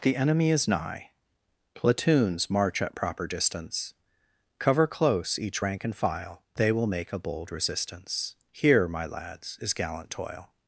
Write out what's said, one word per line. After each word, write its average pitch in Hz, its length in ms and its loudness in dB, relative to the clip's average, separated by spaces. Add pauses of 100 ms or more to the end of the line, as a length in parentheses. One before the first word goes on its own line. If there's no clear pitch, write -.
the 135 140 2
enemy 156 340 4
is 156 180 2
nigh; - 440 -2 (600)
Platoons 120 760 2
march 98 320 2
at 92 140 -4
proper 87 320 -4
distance, - 680 -4 (640)
Cover 143 280 4
close 120 520 0
each 101 240 -4
rank 98 240 -4
and 113 100 -2
file, 85 480 -4 (120)
They 110 160 4
will 113 160 2
make 87 260 -2
a 95 60 -6
bold 80 320 -6
resistance, - 840 -6 (160)
Here, 127 360 6
my 82 180 -4
lads, 80 560 -12
is 107 120 -4
gallant 80 380 -6
toil. - 380 -10 (180)